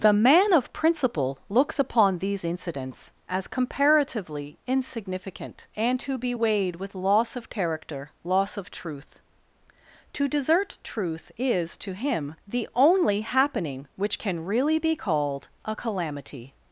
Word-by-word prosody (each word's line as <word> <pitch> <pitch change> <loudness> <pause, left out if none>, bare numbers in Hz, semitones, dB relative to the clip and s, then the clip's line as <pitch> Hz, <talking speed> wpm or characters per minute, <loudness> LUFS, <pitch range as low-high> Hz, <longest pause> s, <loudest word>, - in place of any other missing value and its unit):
The 215 -1 +7
man 290 - +7
of 305 -9 +4
principle 245 - +1
looks 255 +10 +2
upon 220 -9 +4
these 195 +1 -3
incidents 170 -7 -6 0.2
as 185 +1 -2
comparatively 250 - +1
insignificant, 215 -8 -4
and 240 +4 +1
to 270 0 -3
be 250 0 -2
weighed 210 -7 +1
with 195 +2 -8
loss 200 +6 +2
of 245 -2 -7
character, 155 -6 -4
loss 190 +3 +1
of 200 -2 -7
Truth. 150 -4 -9 0.9
To 280 -1 0
desert 315 +8 +1
Truth 170 -7 -5
is, 200 -10 0
to 195 - -5
him, 185 - -2
the 240 +3 -3
only 275 - +5
happening 215 - 0
which 205 +2 0
can 175 -6 -3
really 265 - +2
be 320 0 +1
called 145 - -2 0.2
a 215 - -3
calamity. 150 - -5
205 Hz, 135 wpm, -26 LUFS, 170-255 Hz, 0.9 s, The